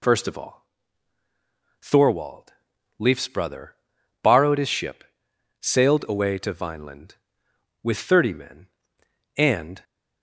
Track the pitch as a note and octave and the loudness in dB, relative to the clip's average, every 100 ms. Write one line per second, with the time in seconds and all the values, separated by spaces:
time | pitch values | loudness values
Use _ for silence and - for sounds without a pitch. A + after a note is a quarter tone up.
0 | B2 A#2 - - C#2 - _ _ _ _ | 2 0 0 -10 -16 -18 _ _ _ _
1 | _ _ _ _ _ _ _ _ - C#3+ | _ _ _ _ _ _ _ _ 2 4
2 | C#3 F2+ C#2+ - _ _ _ _ _ _ | 4 0 -10 -16 _ _ _ _ _ _
3 | A2+ C3 - - E2 C#2 C2+ _ _ _ | 0 0 -4 -6 -6 -8 -18 _ _ _
4 | _ _ G#2+ B2+ D3 C#3+ C#3 - D2 - | _ _ 4 4 4 0 -2 -6 -8 -12
5 | _ _ _ _ _ _ - B2+ C3 D3+ | _ _ _ _ _ _ -2 2 4 2
6 | - G2+ G2+ G2 - F2 F2 D#2 D2 C#2+ | 0 -2 -2 -2 -6 -6 -8 -8 -14 -18
7 | E2 _ _ _ _ _ _ _ A#2 G#2+ | -20 _ _ _ _ _ _ _ -6 -6
8 | - F3+ B2+ D2+ C#2+ D2 F#2+ _ _ _ | 2 2 2 -4 -14 -20 -20 _ _ _
9 | _ _ _ - D3 F#2 D#2+ F#2+ _ _ | _ _ _ 0 0 0 -6 -16 _ _
10 | _ _ | _ _